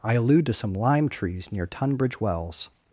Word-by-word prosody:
I 115 +2 +1
allude 140 +7 +5
to 115 - +1
some 105 -2 -2
lime 145 +9 +3
trees 90 -4 -6
near 90 -4 -4
Tunbridge 135 +3 -2
Wells. 85 -5 -3
115 Hz, 185 wpm, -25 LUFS, 90-135 Hz, -, allude